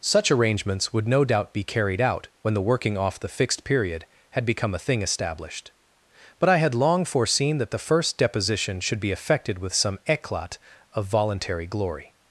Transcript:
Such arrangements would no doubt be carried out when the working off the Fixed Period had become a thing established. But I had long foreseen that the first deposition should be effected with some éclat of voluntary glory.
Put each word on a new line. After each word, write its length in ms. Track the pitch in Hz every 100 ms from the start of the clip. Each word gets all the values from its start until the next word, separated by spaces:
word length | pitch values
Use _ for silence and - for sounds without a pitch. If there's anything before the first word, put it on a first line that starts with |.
Such 280 | - 208 202
arrangements 600 | 135 113 104 101 95 -
would 160 | 113 107
no 160 | 135
doubt 300 | 131 107 101
be 100 | 104
carried 380 | 98 117 101 95
out 260 | 127 87 - _
when 140 | 110
the 60 | 104
working 360 | 95 123 110 101
off 220 | 95 -
the 80 | -
Fixed 360 | - 127 -
Period 420 | - 135 95 82 - _ _
had 140 | 135
become 280 | 117 113 110
a 60 | 90
thing 240 | - 120
established. 680 | 98 - 90 80 80 - - _ _ _ _ _ - _
But 100 | 175
I 80 | 180
had 160 | 156
long 320 | 120 143 180
foreseen 540 | 180 135 113 - 143 151
that 100 | 113
the 80 | 110
first 400 | - 160 160 -
deposition 600 | 123 110 95 107 - 92
should 200 | - 110
be 120 | 101
effected 480 | 92 - 151 - 92
with 160 | 92
some 240 | - 104 98 -
éclat 500 | 151 - 87 87 - - - _
of 120 | -
voluntary 600 | 98 107 107 98 - 85 85
glory. 480 | 104 95 73 - _ _